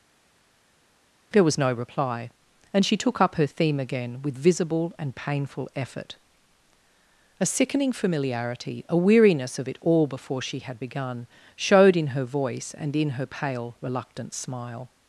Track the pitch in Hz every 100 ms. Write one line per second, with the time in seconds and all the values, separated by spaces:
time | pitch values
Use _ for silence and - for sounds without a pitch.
0 | _ _ _ _ _ _ _ _ _ _
1 | _ _ _ 214 165 - 131 117 120 -
2 | 135 117 113 _ _ _ _ 202 190 214
3 | 254 - 185 - 143 - 160 143 127 131
4 | 120 123 143 127 156 165 165 165 170 -
5 | 147 - - 143 139 - 127 - 127 -
6 | - - _ _ _ _ _ _ _ _
7 | _ _ _ _ 185 - 262 277 269 -
8 | 190 156 135 120 120 123 143 120 - 170
9 | 180 226 214 151 127 - 127 - 170 165
10 | 147 131 - 131 - 139 - 117 127 139
11 | 127 120 120 - - - - 196 196 175
12 | 151 135 123 143 131 120 - - 156 147
13 | 151 127 131 - 143 123 120 117 135 127
14 | - - 120 - - 127 120 120 127 _